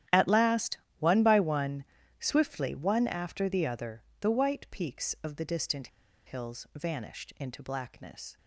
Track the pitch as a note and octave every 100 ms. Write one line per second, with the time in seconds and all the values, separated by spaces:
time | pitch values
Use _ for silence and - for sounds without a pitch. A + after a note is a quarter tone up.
0 | _ F#3 - G#3+ A3+ A3+ - - _ _
1 | D#3 G#3 A3+ G#3+ D#3+ D3 C#3 C#3 - _
2 | _ _ - D4 D4+ - C3+ C3+ E3 A3
3 | A#3+ F3 F3 - G3 F#3 D3 A#2+ A#2+ A2
4 | _ _ G#3 A3+ C#4 C#4+ - - E3 -
5 | - - D#3 D3 D#3 E3 - C#3 B2+ _
6 | _ _ - C3 A#2+ A#2+ - D3 E3+ C#3+
7 | G#2+ - - - B2+ - C3+ C3+ B2 -
8 | - - - -